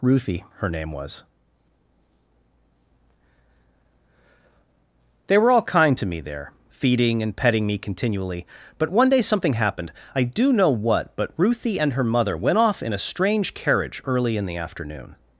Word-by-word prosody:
Ruthie 125 -8 +1
her 100 - -3
name 80 -2 -6
was. 70 -1 -8 4.0
They 200 - +5
were 230 +4 +6
all 240 -2 +6
kind 160 - +3
to - - -2
me 85 -3 -5
there, 75 -2 -11 0.2
feeding 120 -3 +1
and 110 -3 -4
petting 110 -3 +2
me 105 0 -2
continually, 95 -3 -5 0.3
but 155 0 -1
one 250 +7 +4
day 265 -2 +4
something 205 - +3
happened, 100 -7 -2 0.2
I 130 - +2
do 235 - +1
know 195 -7 +4
what, 115 -4 -1
but - - -4
Ruthie 220 +2 0
and 150 -3 +1
her 135 - -1
mother 115 -6 0
went 115 - +1
off 225 -3 +2
in 115 - -4
a - - -2
strange 195 - 0
carriage - - -1
early 125 -4 -1
in 100 - -3
the 85 -2 -6
afternoon. 75 -5 -10
120 Hz, 155 wpm, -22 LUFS, -, 4.0 s, were